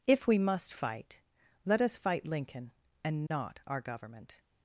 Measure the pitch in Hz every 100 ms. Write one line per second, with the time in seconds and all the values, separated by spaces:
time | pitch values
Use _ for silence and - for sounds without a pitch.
0 | - 262 - 208 196 190 - - 123 113
1 | - - _ _ _ _ 185 220 247 -
2 | 190 175 156 156 135 127 123 _ _ _
3 | 156 156 151 151 117 - - 135 123 117
4 | 110 113 113 - _ _